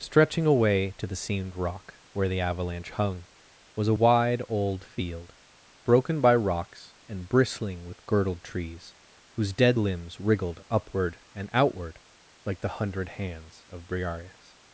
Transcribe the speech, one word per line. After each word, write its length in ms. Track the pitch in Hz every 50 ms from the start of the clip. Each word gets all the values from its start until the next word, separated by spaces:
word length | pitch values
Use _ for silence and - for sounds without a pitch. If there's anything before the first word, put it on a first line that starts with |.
Stretching 460 | - - - 156 156 151 - 170 160
away 480 | 156 147 123 113 107 101 95 95 95 -
to 80 | - -
the 100 | 95 101
seamed 400 | - - - 101 98 92 95 90
rock 440 | 92 90 87 90 98 - - - - - -
where 160 | - 101 98
the 120 | 95 92 92
avalanche 500 | 90 90 87 87 90 87 87 87 85 -
hung 380 | - - 104 101 92 90 90 _ _ _ _ _ _ _ _ _ _
was 140 | - 110 107
a 40 |
wide 520 | 110 98 113 117 120 120 120 120 123 117 117
old 380 | - 113 104 101 101 98 95 -
field, 480 | - - - 92 87 82 82 87 - - _ _ _ _ _ _ - _ - -
broken 380 | - 117 123 127 - 160 151
by 140 | 127 123 120
rocks 640 | 120 107 95 87 87 87 - - - - - _ _ _ -
and 180 | 110 92 90
bristling 560 | 90 - 127 127 - - - 117 98 92 87 87
with 220 | 87 87 - _
girdled 380 | - 110 101 98 95 90 82 -
trees, 500 | - - 92 85 82 82 85 - - - _ _ _ - - _ _
whose 220 | - - 107 98 95
dead 260 | - 127 123 120
limbs 420 | 117 107 101 92 87 85 85 - -
wriggled 460 | 95 104 110 98 92 87 82 - - -
upward 520 | 113 107 - - - 98 92 87 82 - - _
and 160 | - 104 98 -
outward 480 | - 123 139 147 - - 87 82 - - _ _ _ _ _ _ _ _ _
like 140 | 104 95 -
the 240 | - 95 - -
hundred 280 | 113 101 90 95 92 -
hands 560 | - - 101 92 85 80 80 80 - - - -
of 180 | 92 87 82
Briareus. 720 | - 92 92 90 87 85 85 87 90 - - - - - _ _ _